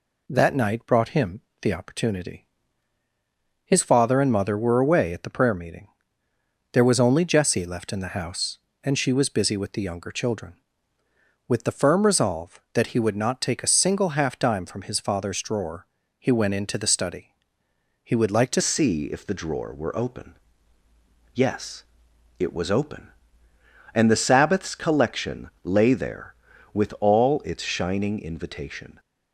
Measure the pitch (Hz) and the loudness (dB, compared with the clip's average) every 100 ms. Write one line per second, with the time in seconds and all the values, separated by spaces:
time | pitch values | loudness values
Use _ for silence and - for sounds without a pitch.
0 | _ _ - 123 147 139 107 117 - 120 | _ _ -4 2 2 2 -2 -4 0 0
1 | 113 160 101 98 _ _ 107 87 - - | 2 -2 -2 -6 _ _ -4 -4 -8 -6
2 | 117 95 90 87 _ _ _ _ _ _ | -4 -4 -10 -16 _ _ _ _ _ _
3 | _ _ _ _ _ _ _ 185 - 123 | _ _ _ _ _ _ _ 0 6 4
4 | 117 131 139 107 98 104 117 120 135 170 | 6 2 2 2 0 0 2 2 4 2
5 | 87 87 - - 123 92 85 87 104 _ | 0 -6 -10 0 0 0 -10 -16 -20 _
6 | _ _ _ _ _ _ _ 131 123 120 | _ _ _ _ _ _ _ 2 4 4
7 | 123 139 175 151 143 101 87 87 - 98 | 4 4 4 2 2 -2 -4 -10 -8 -8
8 | 92 101 85 - - - _ _ 139 139 | -6 -6 -8 -6 -8 -10 _ _ -4 0
9 | - 127 139 - 101 104 98 - 95 87 | 0 2 2 0 -2 -2 -4 -6 -6 -8
10 | 104 - 123 107 92 87 _ _ _ _ | -10 -4 -4 -4 -8 -20 _ _ _ _
11 | _ _ _ _ - 120 - - 139 180 | _ _ _ _ -2 0 0 2 4 4
12 | 214 185 107 82 85 - _ - 117 127 | 4 2 0 -2 -10 -20 _ -2 0 0
13 | 110 101 107 131 - 120 - - 180 196 | 0 0 -4 -2 -4 -4 0 0 2 0
14 | 190 147 135 - 127 101 87 101 - 107 | 0 0 -2 0 0 0 -6 -12 -8 -6
15 | - 101 101 92 - 107 85 82 _ _ | -2 -4 -4 -6 -4 -4 -4 -10 _ _
16 | _ _ - 120 101 98 101 107 104 - | _ _ 0 2 2 -2 -4 -4 -2 -2
17 | 90 87 _ _ _ _ _ _ _ _ | -2 -6 _ _ _ _ _ _ _ _
18 | _ 120 107 107 127 - - - 139 78 | _ 0 2 2 2 0 -2 0 0 0
19 | 69 - - 98 80 69 55 69 80 - | -4 -8 -8 -6 -4 -6 -6 -8 -6 -4
20 | 120 - - - _ _ _ _ _ _ | -6 -8 -18 -20 _ _ _ _ _ _
21 | _ _ _ 117 123 - - - _ _ | _ _ _ -2 -2 -2 -14 -16 _ _
22 | _ _ _ _ 87 - 85 104 151 - | _ _ _ _ -6 -4 0 0 -2 -12
23 | - _ _ _ _ _ _ _ - 110 | -18 _ _ _ _ _ _ _ -4 2
24 | 113 110 - 131 151 190 - - - 151 | 4 4 6 6 6 2 -2 -6 0 2
25 | 117 - 87 62 - _ 90 98 113 113 | 2 0 -8 -10 -14 _ 0 4 4 2
26 | 64 50 - _ _ - - 101 101 - | -2 -8 -16 _ _ -20 -6 -2 -2 2
27 | 104 110 127 151 - 82 - - 90 98 | 4 4 4 0 -4 -8 -6 -4 -2 -2
28 | 101 107 80 82 82 - 71 - - - | -2 -6 -8 -10 -10 -10 -12 -12 -18 -20
29 | _ _ _ | _ _ _